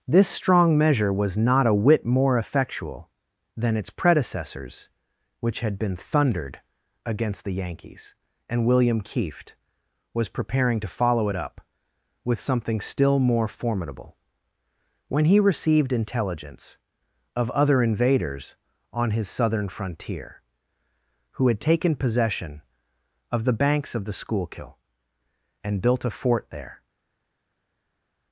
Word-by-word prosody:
This 190 +4 +6
strong 175 -4 +4
measure 135 -10 +3
was 100 0 -1
not 125 +3 +4
a 105 - +4
whit 135 +10 +5
more 130 +1 +3
effectual 130 +3 -3 0.5
than 115 -1 -1
its 105 - -5
predecessors 135 - 0 0.5
which 115 -2 -2
had 110 -4 -3
been 100 -3 -3
thundered 95 - -1 0.5
against 110 -2 -3
the 100 - -4
Yankees, 90 -3 -8 0.3
and 120 0 -1
William 120 -2 +3
Kieft - - -6 0.6
was 115 -3 -1
preparing 125 -3 -1
to 105 - -6
follow 120 +2 +1
it 100 - -2
up 80 -8 -8 0.6
with 120 -2 -1
something 115 -4 -1
still 140 +6 +2
more 120 -3 +2
formidable, 90 - -6 0.9
when 150 +2 +1
he 200 +5 +6
received 155 -8 +3
intelligence 105 - -4 0.6
of 120 -1 -1
other 145 -3 +3
invaders 115 - 0 0.4
on 120 -2 -1
his 110 -2 -1
southern 110 -3 0
frontier, 95 -3 -9 0.9
who 130 - +1
had 115 -3 +1
taken 165 +1 +2
possession 110 - -2 0.7
of 115 -2 -1
the 125 -1 +2
banks 140 +4 0
of 110 -4 -4
the 105 - -5
Schuylkill, 95 -3 -5 0.9
and 100 -2 -3
built 125 +1 +1
a - - 0
fort 120 0 -1
there. - - -13
115 Hz, 125 wpm, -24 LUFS, 105-130 Hz, 0.9 s, This